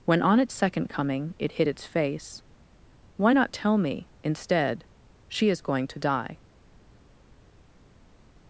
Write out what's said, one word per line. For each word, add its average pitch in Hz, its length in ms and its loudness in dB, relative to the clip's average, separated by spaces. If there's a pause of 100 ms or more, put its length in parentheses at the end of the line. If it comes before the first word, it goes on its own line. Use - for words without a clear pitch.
When 170 180 4
on 202 160 4
its 262 160 -2
second - 340 -2
coming 143 480 -4
it - 160 -4
hid 160 160 0
its 147 180 -4
face, 151 600 -4 (720)
why 220 180 4
not 269 220 2
tell 214 240 2
me, 156 320 -2 (120)
instead, 151 640 0 (440)
'She - 200 0
is 180 140 0
going 135 260 -2
to - 120 -12
die. 139 380 -2 (2000)